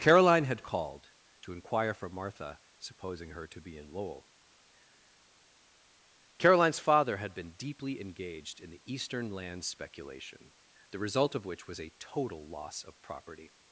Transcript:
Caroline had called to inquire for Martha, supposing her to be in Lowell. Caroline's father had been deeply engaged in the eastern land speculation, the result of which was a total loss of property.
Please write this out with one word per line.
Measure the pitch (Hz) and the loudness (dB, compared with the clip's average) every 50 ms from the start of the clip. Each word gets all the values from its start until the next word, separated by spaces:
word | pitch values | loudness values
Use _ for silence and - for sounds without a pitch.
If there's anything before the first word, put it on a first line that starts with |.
Caroline | - 156 165 185 185 180 170 165 147 | 10 10 10 12 12 10 8 6 6
had | 131 123 113 - | 2 -2 -4 -4
called | - - 90 80 71 69 71 - - - - _ _ _ - - | -4 -2 -2 -2 -4 -8 -14 -20 -20 -20 -20 _ _ _ -18 -12
to | - 90 | -12 -12
inquire | 87 - - 120 110 110 110 | -12 -6 -2 0 0 0 0
for | 104 - 101 87 | -2 -4 -8 -8
Martha, | 92 95 95 101 - - 78 73 73 - _ _ _ _ | -8 -6 -8 -8 -8 -8 -12 -12 -12 -14 _ _ _ _
supposing | - - - _ - 92 90 80 85 80 | -16 -16 -14 _ -8 -8 -8 -8 -10 -12
her | - 85 80 78 | -12 -12 -12 -12
to | - 90 | -14 -16
be | 78 90 80 | -16 -14 -16
in | 76 73 73 | -14 -16 -12
Lowell. | 73 95 104 87 69 67 - _ _ _ _ _ _ _ _ _ _ _ - _ _ _ _ _ _ _ _ _ _ _ _ _ _ _ _ _ _ _ _ _ _ _ _ _ _ _ _ _ _ - | -10 -8 -8 -8 -10 -12 -18 _ _ _ _ _ _ _ _ _ _ _ -20 _ _ _ _ _ _ _ _ _ _ _ _ _ _ _ _ _ _ _ _ _ _ _ _ _ _ _ _ _ _ 4
Caroline's | - 170 185 175 170 160 147 - | 8 8 8 8 6 4 2 0
father | - 156 151 151 143 123 104 95 | 2 4 6 6 6 4 0 -2
had | - 95 90 | -4 -6 -8
been | 92 87 82 82 - | -8 -12 -12 -12 -8
deeply | 127 143 143 - 139 135 135 107 | -8 -8 -8 -6 -6 -6 -6 -6
engaged | 101 98 85 - 92 90 82 78 73 - - - | -8 -10 -8 -8 -8 -8 -8 -10 -12 -14 -14 -14
in | 98 85 | -16 -16
the | 85 - _ | -16 -16 _
eastern | 107 127 131 - - - 123 120 110 | -8 -8 -8 -6 -6 -4 -4 -4 -4
land | 98 95 92 90 90 90 87 | -6 -6 -8 -8 -8 -8 -8
speculation, | - - - 76 - - - 73 69 67 67 - - - - - - _ _ _ _ _ - - _ | -8 -8 -8 -12 -12 -12 -12 -12 -12 -12 -12 -14 -16 -18 -20 -20 -20 _ _ _ _ _ -20 -18 _
the | - 95 | -6 -4
result | 104 104 95 131 143 147 - | -4 0 2 2 2 2 0
of | 123 95 | -4 -6
which | 95 85 - - | -6 -10 -8 -10
was | - 87 90 | -12 -10 -10
a | 80 80 - _ | -10 -12 -12 _
total | - - - 151 135 113 87 78 76 76 | -18 -6 -4 -4 -4 -4 -6 -10 -12 -12
loss | 82 76 76 76 - - - | -10 -10 -10 -10 -10 -12 -14
of | - - _ | -14 -18 _
property. | - - - 69 - 85 82 78 80 82 _ _ _ _ | -14 -14 -14 -12 -12 -16 -16 -16 -18 -20 _ _ _ _